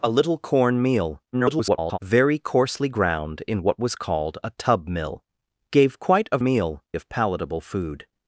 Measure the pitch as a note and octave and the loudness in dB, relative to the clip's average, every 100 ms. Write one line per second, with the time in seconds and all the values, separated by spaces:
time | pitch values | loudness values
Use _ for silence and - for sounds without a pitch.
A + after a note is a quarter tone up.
0 | A#2+ A#2+ D#3 D#3+ - C#3 B2 B2 B2+ B2 | 2 2 2 -2 0 2 4 2 2 2
1 | E2 D2+ _ B2+ B2+ D3+ - F2+ E2 F#2+ | 0 -6 _ 0 0 0 0 0 0 -4
2 | F#2+ A#2 C#3 D3+ - C3 C3 - C#3 A2+ | 2 4 4 0 0 2 2 0 -2 2
3 | F#2 D#2+ D#2 D#2 - G#2 F2+ - A#2+ - | 0 0 -4 -8 -4 -2 0 0 -4 -4
4 | - D#2+ D#2 - - - - A2 D#2+ E2+ | -2 -2 -2 -6 -12 -4 0 0 0 -4
5 | D2+ - _ _ _ _ _ C#3+ C3+ - | -4 -8 _ _ _ _ _ 4 4 0
6 | - F#3+ A3 B2+ B2+ B2+ E2 D2+ _ E2 | 0 0 2 -2 0 0 -2 -6 _ -10
7 | - - G#2+ F2+ D#2+ D#2+ - G2+ E2 C#2+ | -8 -2 -2 -2 -4 -6 -6 -6 -6 -8
8 | - _ | -16 _